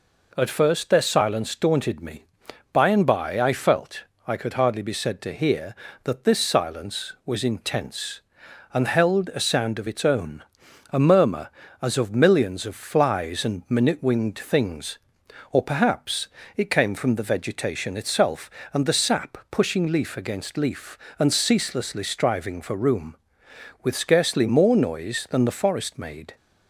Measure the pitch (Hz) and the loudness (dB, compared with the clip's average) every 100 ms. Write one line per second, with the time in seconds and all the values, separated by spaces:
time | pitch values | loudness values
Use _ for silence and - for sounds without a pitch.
0 | _ _ _ - 127 - 151 165 - 175 | _ _ _ -4 -4 2 2 2 2 2
1 | - 151 107 110 107 - 160 151 123 80 | 4 2 2 -2 -6 -2 2 2 0 -6
2 | 82 - _ _ - - _ 135 160 214 | -10 -16 _ _ -20 -20 _ 2 4 4
3 | 151 98 80 98 123 127 - 127 - - | 4 2 0 0 0 2 2 0 -2 -18
4 | - _ - 113 123 127 127 110 104 101 | -18 _ -6 -4 -4 0 0 0 -6 -4
5 | 117 92 98 82 151 76 85 - - - | -6 -6 -10 -2 0 0 -4 -16 -20 -10
6 | - 135 - 226 - 127 82 82 98 - | -6 0 0 2 2 2 0 -8 -10 -10
7 | - - - 110 127 104 - 113 76 - | -12 -12 -6 -2 0 -2 -4 -6 -6 -10
8 | - - _ _ - - - 127 123 170 | -12 -12 _ _ -20 -20 -4 -2 2 2
9 | 170 190 190 135 - 135 113 110 107 - | 4 2 -2 -4 -2 0 0 -4 -6 -2
10 | 156 127 80 73 - _ - - _ 139 | 0 0 -4 -12 -18 _ -20 -20 _ 2
11 | 147 190 139 78 78 - - - 127 135 | 6 6 6 0 -10 -18 -20 -6 -4 -2
12 | 107 113 170 180 101 92 110 - - 156 | -2 4 6 6 2 -4 -10 -12 -2 2
13 | 143 98 82 87 117 95 - 120 127 170 | 4 2 -4 -4 -2 -4 -2 2 2 2
14 | 131 117 110 98 - 156 104 78 - - | 0 0 -2 -6 0 0 0 -6 -12 -14
15 | _ _ _ - - 135 - 147 226 80 | _ _ _ -20 0 0 0 0 0 0
16 | - - - - - - 208 - 107 98 | -6 -8 -8 -16 -10 -6 0 2 2 0
17 | 131 110 104 101 98 - 104 80 - 95 | 0 0 0 -2 -2 -6 -6 -6 -8 -6
18 | - - 143 78 - - - 143 139 - | -4 2 2 0 -14 -18 -4 0 0 0
19 | - 240 - - _ - - 196 165 160 | 0 -2 -2 -18 _ 0 0 0 0 0
20 | 117 - 95 98 - - 147 - - - | -2 -6 -6 -6 -6 -2 -2 -4 -14 -20
21 | - - 147 - - 226 - 131 - 107 | -20 0 0 2 2 2 2 -6 -6 -8
22 | 98 - 131 98 90 87 - 101 131 110 | -8 0 0 0 -6 -10 -8 -2 0 0
23 | 78 - _ _ _ - - _ 131 - | -4 -16 _ _ _ -20 -20 _ -6 -4
24 | - 165 165 151 113 127 196 247 104 80 | 4 4 4 0 4 4 6 4 2 -2
25 | 85 120 - 131 120 - 196 151 - - | -6 -8 -2 2 2 2 0 0 -6 -10
26 | 82 76 85 - _ _ | -12 -12 -16 -20 _ _